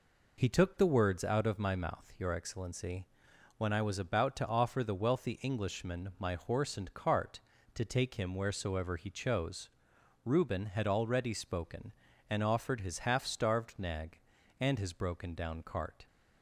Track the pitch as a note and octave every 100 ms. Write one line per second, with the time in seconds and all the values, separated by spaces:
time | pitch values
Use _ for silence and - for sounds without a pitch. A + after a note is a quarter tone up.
0 | _ _ _ - B2+ - F#3+ - F#3 C3
1 | G2+ F2+ F#2+ G#2+ A2 G2+ G2+ F#2+ E2+ -
2 | - - F2+ F2 - F#2 F#2 - F2+ F2+
3 | F2+ _ - - - _ A2 G#2+ G#2+ G2
4 | F#2 G#2+ C3+ - B2+ A#2 A#2+ C3 A2 F#2
5 | A2+ B2+ - A2 C3+ B2+ F#2+ - F#2 F2
6 | F#2+ - F#2 F2+ - B2 C#3+ - F#2 -
7 | E3 A#2+ - - _ _ - - A2 B2+
8 | B2+ - F#2 F#2 G2 - G#2 F#2+ F2+ E2+
9 | G2 - C3 G#2+ E2 F2+ - _ _ _
10 | _ _ A2+ D#3 C#3+ F#2 G#2 G2 G#2 G2+
11 | A2+ B2 B2 G#2 - F2 E2 - G#2+ -
12 | - _ _ G#2+ G#2+ A2+ - B2+ F#2+ -
13 | B2 C3 - - A2+ A2+ A2+ - F2+ D#2
14 | D#2+ - _ _ _ _ C3 C3+ F#2+ -
15 | F2+ E2+ F2+ E2 E2 D#2+ - E2+ D#2 -
16 | - _ _ _